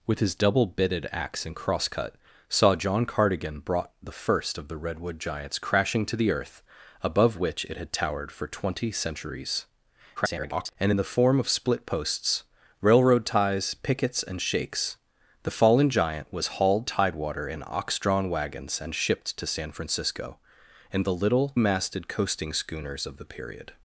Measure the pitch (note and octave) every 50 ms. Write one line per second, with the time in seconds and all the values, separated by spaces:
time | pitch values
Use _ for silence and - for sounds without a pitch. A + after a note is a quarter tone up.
0 | _ - A2 - A2+ F#2+ - _ G#2 G2+ G2+ C3 A#2+ F#2 - - F#2+ F2+ F#2 E2+
1 | D2 - - - C#2 - - - - - D#2+ - - - F#2 E2 - - - -
2 | B1 A1 - _ _ - _ _ _ _ - - A2+ G2+ F#2+ E2 - F#2+ F#2+ A2
3 | A#2+ - - - G#2+ G2+ F#2 D#2 - D#2 D2+ D2 - - F2+ F2 - - _ _
4 | D2 - - - - - G#2 E2 - - - - D2+ D2 E2 D2+ D#2 E2+ E2 D#2+
5 | E2+ F2 E2 D#2 - E2 D2+ D2 C#2+ C#2+ - - - - - G2 G2 - - A2+
6 | G#2+ - - A2 A2+ G2+ D#2 C#2 - - - - _ _ - - - - - _
7 | - F2+ D#2+ G2 A2 A#2 G#2 E2+ F2+ E2 E2 - - - - - E2+ - - -
8 | E2+ D2+ D2+ C#2+ D2 - - - - D2 - - - F#2+ F2 - B2 A2+ G2+ -
9 | - E2 E2 - - D2+ C2+ B1+ C2 - - - - _ _ _ _ _ _ _
10 | - - _ - - G2 F2 E2 D2+ C#2+ D2 F2+ - - _ _ G2 G2+ G#2 G2
11 | F#2+ - - B2 B2 B2+ C3+ C3+ A#2+ - - - _ B2 A#2+ - _ - G2 D#2+
12 | D2+ - - - - - - - - _ _ _ _ _ _ _ - G#2 A2+ B2+
13 | B2+ B2+ B2 A#2+ A2 - - G#2 G2+ G2 G2 G2 G2 - - _ - - - -
14 | - B2+ - - - - F#2 F#2 - - - E2+ B1+ - - - - - - _
15 | _ _ _ _ _ _ _ _ _ - - - A2+ A2 A#2 C3+ D3 C#3+ - G#2+
16 | E2+ D#2 D#2+ D2+ C#2+ _ - F2 E2 - - - G2 F#2+ G2 A2 B2 - - -
17 | G2 F#2 E2+ D#2 D2+ D2+ D2 D2 D2+ C#2 C#2+ - - - - F2+ F#2+ - - -
18 | - G2+ G2 G2 F#2+ F#2 E2+ D#2 D2+ D2 C#2+ C#2 C#2+ C#2+ - - D#2 D#2+ E2 -
19 | - - - - _ - - - E2+ - - - D#2 D2+ - - E2 - - -
20 | D#2 - - - - B1+ - _ _ _ _ _ - - - - - _ - G2
21 | F#2+ G2 F#2 F2 G2 G#2 A#2+ B2+ C#3 C#3 C3+ B2 A2+ G#2 F#2+ F#2 - - - F#2
22 | E2 - - - G2+ F#2+ - - D#2+ D2+ D2+ - - - E2 D#2 D2 C#2+ C#2 -
23 | - D2+ C#2 C#2+ - - - - - - - - - - - _ _ _ _